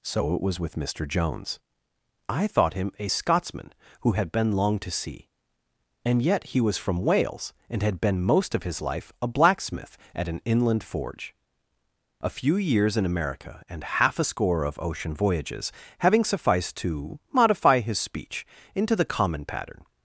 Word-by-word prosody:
So 75 +5 -1
it - - -3
was 95 -2 -1
with 85 -2 -5
Mister 80 - -4
Jones. 80 0 -3 0.7
I 190 +10 0
thought 210 - +3
him 95 +1 -3
a 105 - -5
Scotsman 100 - 0 0.3
who - - +3
had 80 - -1
been 110 -2 +1
long 105 +2 +2
to 95 - -8
sea; - - -5 0.8
and 120 0 +3
yet 190 +7 +2
he 130 - 0
was 105 -5 +2
from 90 -2 -2
Wales, - - +1 0.2
and 115 -3 -4
had 105 -4 0
been 100 -4 +1
most 185 - +3
of - - 0
his 85 -5 -5
life - - -5
a - - +1
blacksmith 165 +10 +2 0.2
at 85 0 -4
an 85 0 -5
inland 115 -3 +2
forge; - - -7 0.9
a - - -1
few 150 +9 0
years 110 - +2
in 105 -4 +2
America 85 -6 -4
and - - -7
half - - +4
a - - +4
score 85 -5 +1
of 75 - -5
ocean 80 -1 -5
voyages 90 -6 -1 0.3
having 215 +5 +5
sufficed 90 - +1
to 75 - -5
modify 215 - +6
his 110 -3 -2
speech - - -5 0.3
into 220 +3 +1
the 175 - +3
common 80 -8 -1
pattern. - - -9
105 Hz, 175 wpm, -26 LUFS, 85-125 Hz, 0.9 s, modify